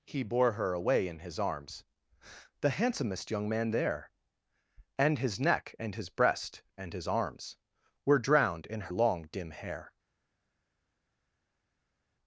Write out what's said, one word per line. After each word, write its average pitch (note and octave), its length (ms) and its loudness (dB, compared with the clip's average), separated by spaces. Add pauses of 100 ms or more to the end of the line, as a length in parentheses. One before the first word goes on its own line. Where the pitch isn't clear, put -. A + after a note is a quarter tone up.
He C3+ 160 -4
bore A#2+ 300 4
her G2+ 200 0
away G2 340 2
in D#2+ 120 -6
his F2 180 -8
arms, D#2+ 460 -4 (760)
The C#3+ 100 4
handsomest C3 580 -2
young G#2 180 -2
man A2+ 220 0
there. G#2+ 420 -2 (840)
And D3 220 4
his A2 200 -2
neck D3 380 0
and A2 160 -4
his G#2 160 -6
breast - 540 2 (120)
and F#2+ 160 -8
his F2 160 -6
arms F#2 500 -2 (460)
Were C#3+ 140 6
drowned A#2 480 2
in G#2 280 -6
long F#2+ 300 2 (100)
dim F2 180 -6
hair. D#2+ 420 -8 (2250)